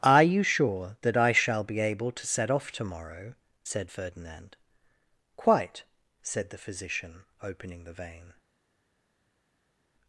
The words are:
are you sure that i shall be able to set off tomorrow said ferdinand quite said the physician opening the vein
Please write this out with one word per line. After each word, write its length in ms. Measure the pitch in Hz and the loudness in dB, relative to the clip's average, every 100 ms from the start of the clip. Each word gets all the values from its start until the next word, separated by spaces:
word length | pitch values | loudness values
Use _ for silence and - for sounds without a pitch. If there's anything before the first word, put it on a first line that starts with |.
are 200 | 135 143 | 10 8
you 180 | 165 196 | 8 4
sure 560 | 190 - 131 95 92 110 | 2 2 2 0 -8 -2
that 160 | 120 117 | 0 4
i 140 | 120 | 4
shall 320 | 117 - 110 | 4 2 -2
be 160 | 101 107 | -4 -2
able 320 | 107 104 120 | -2 -2 -6
to 140 | - - | -6 -6
set 240 | - 110 | -2 0
off 220 | 139 - | -2 -2
tomorrow 640 | - 107 85 80 82 104 - _ _ | -10 -8 -8 -12 -14 -16 -18 _ _
said 280 | - 107 92 | -8 -8 -8
ferdinand 640 | - 92 85 85 78 98 - _ _ _ _ _ _ _ - | -8 -10 -10 -16 -16 -20 -20 _ _ _ _ _ _ _ -2
quite 480 | - 190 90 - - _ _ _ | 2 2 0 -14 -20 _ _ _
said 280 | - 110 98 | -8 -6 -6
the 80 | - | -10
physician 680 | - 92 92 - 90 82 _ _ | -12 -12 -8 -10 -10 -20 _ _
opening 420 | 104 90 95 87 | -14 -12 -14 -14
the 80 | 85 | -16
vein 420 | 82 87 82 87 _ _ _ _ _ _ _ _ _ _ _ _ _ _ _ _ _ | -14 -14 -14 -20 _ _ _ _ _ _ _ _ _ _ _ _ _ _ _ _ _